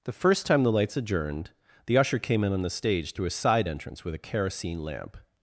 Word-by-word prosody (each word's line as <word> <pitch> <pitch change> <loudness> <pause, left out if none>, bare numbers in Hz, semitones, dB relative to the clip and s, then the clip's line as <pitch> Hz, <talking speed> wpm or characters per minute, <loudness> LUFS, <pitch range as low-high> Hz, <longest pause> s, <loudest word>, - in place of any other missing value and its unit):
The 125 - -5
first 190 +7 +3
time 145 -6 +5
the 120 - +4
lights 105 -1 +1
adjourned, 80 - -3 0.3
the 120 - +3
usher 135 -1 +4
came 115 -2 0
in 100 -1 +1
on 95 -1 -1
the 90 - -3
stage 95 -9 -1
through - - -3
a - - -2
side - - +2
entrance - - -9
with 85 -3 -6
a - - -8
kerosene 95 -6 -4
lamp. 75 -4 -9
105 Hz, 230 wpm, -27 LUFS, 85-125 Hz, 0.3 s, time